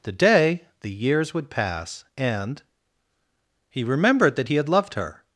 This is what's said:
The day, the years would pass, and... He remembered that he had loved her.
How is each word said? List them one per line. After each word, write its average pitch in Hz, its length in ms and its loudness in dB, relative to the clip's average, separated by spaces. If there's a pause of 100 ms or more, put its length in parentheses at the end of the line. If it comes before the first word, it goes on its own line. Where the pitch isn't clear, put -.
The 110 80 -8
day, 175 540 2 (160)
the 107 100 -8
years 139 420 -2
would 151 160 -6
pass, 87 540 -6 (140)
and... 120 440 -4 (1080)
He 127 140 -6
remembered 165 520 2
that 127 120 -2
he 147 100 -2
had 147 140 0
loved 190 260 0
her. 82 280 -6 (120)